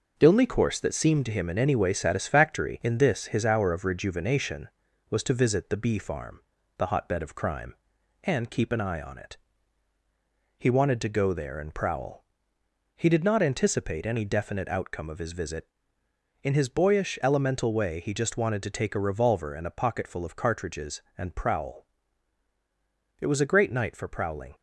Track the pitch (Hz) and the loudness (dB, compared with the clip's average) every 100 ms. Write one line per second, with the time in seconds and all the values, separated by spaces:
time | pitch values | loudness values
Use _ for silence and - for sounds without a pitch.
0 | _ _ 147 214 262 127 80 - - - | _ _ 8 8 4 2 2 2 -4 2
1 | 156 151 123 107 85 87 139 127 92 98 | 2 2 0 -2 -2 0 2 4 2 2
2 | 92 95 - 143 156 - 73 - 120 117 | 0 0 2 4 4 0 -6 -2 -2 4
3 | 139 98 - 107 113 110 95 85 95 90 | 4 2 -2 -2 2 2 2 0 -2 0
4 | 101 87 90 139 - 73 - _ _ _ | -2 -2 -2 -2 -2 -8 -12 _ _ _
5 | _ 110 - 123 120 101 - 104 117 104 | _ -4 0 2 2 0 -2 -2 0 -2
6 | - 73 60 - _ _ _ - 92 95 | -4 -8 -8 -16 _ _ _ -6 -2 -2
7 | - 85 78 - 98 69 60 - _ _ | -2 -6 -6 -4 -4 -4 -10 -18 _ _
8 | _ _ - 143 117 - 113 117 98 82 | _ _ -2 -2 -2 -2 0 0 -2 -4
9 | 67 65 - - _ _ _ _ _ _ | -8 -14 -18 -20 _ _ _ _ _ _
10 | _ _ _ _ _ _ 131 127 139 123 | _ _ _ _ _ _ 2 4 2 2
11 | 110 104 98 85 73 73 76 - 95 76 | 0 2 2 0 -6 -8 -8 -4 -4 -4
12 | 57 - _ _ _ _ _ _ _ _ | -8 -14 _ _ _ _ _ _ _ _
13 | 170 165 190 220 160 127 208 - - 80 | 2 4 4 4 2 2 0 0 -4 -6
14 | 110 117 104 107 - 101 90 95 - - | -2 -2 0 0 0 -6 -2 -4 -4 -8
15 | 78 80 82 85 80 80 _ _ _ _ | -10 -8 -8 -6 -6 -6 _ _ _ _
16 | _ _ _ _ 139 143 131 - 190 202 | _ _ _ _ 0 0 0 2 4 4
17 | 185 - 131 143 135 135 120 110 98 80 | 0 -2 2 2 2 0 0 0 0 -2
18 | 107 104 113 - 113 104 101 - 107 104 | -6 -4 -4 -2 -2 -2 -4 -4 -4 0
19 | 101 101 120 98 76 73 85 - 123 - | -2 2 2 2 -2 -8 -8 -2 -4 -2
20 | - 90 85 - 120 110 87 78 73 - | -8 -6 -8 -2 -2 -2 -6 -8 -10 -10
21 | _ - 92 - 120 87 69 - _ _ | _ -10 -8 -4 -2 -2 -4 -12 _ _
22 | _ _ _ _ _ _ _ _ _ _ | _ _ _ _ _ _ _ _ _ _
23 | _ _ 143 143 143 190 - 123 104 - | _ _ -2 0 4 4 4 0 -4 -6
24 | 95 - 87 76 65 71 | -10 -4 -4 -6 -12 -16